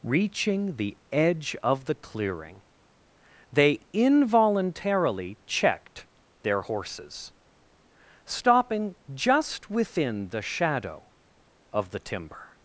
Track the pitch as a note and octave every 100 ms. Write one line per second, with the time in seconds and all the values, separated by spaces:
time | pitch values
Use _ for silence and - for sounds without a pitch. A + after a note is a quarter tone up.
0 | A2+ D3 G#3 - - G3 G3+ B2+ G2+ -
1 | _ - E3 E3+ D3 - A#2 C3+ C3 -
2 | - A2 G2+ F2 D#2+ G2 _ _ _ _
3 | _ _ _ - _ D3 D3 C#3 _ G3+
4 | B3+ C#4+ B3+ A#3 A3 G3+ F#3 E3+ G3 G3
5 | D#3 F#2+ F#2 G2+ - - F3+ G2 - -
6 | - _ _ _ G#2+ G2+ - G#2+ F2+ -
7 | - - - _ _ _ _ _ _ _
8 | - - - - B3 B3 B3 G#3+ G#3 F3
9 | - C3+ B3 C#4+ D4+ - - G#3+ A3+ -
10 | C3+ G#2+ G2 A2 - - E3+ C#3 F#2+ D2+
11 | - _ _ _ _ _ _ G#2+ F#2 G2
12 | - G2+ D#2+ - - _